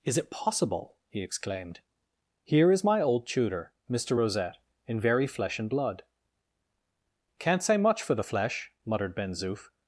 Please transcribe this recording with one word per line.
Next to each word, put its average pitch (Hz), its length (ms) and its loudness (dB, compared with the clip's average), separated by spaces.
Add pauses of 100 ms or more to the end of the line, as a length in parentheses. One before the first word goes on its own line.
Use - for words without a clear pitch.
"Is - 140 0
it - 140 -4
possible?" - 640 -2 (120)
he 104 120 -6
exclaimed. 92 600 -8 (640)
"Here 160 280 6
is 190 120 2
my 208 180 4
old 123 260 2
tutor, 95 440 -2 (160)
Mister 120 280 0
Rosette, 104 440 0 (300)
in 113 140 -2
very 120 260 4
flesh - 320 -6
and 110 100 -4
blood." 123 340 -2 (1400)
"Can't 185 240 0
say 214 140 4
much 214 240 2
for - 140 0
the 110 80 -2
flesh," - 480 -4 (140)
muttered 104 280 -2
Ben 98 200 -6
Zoof. 95 380 -8 (160)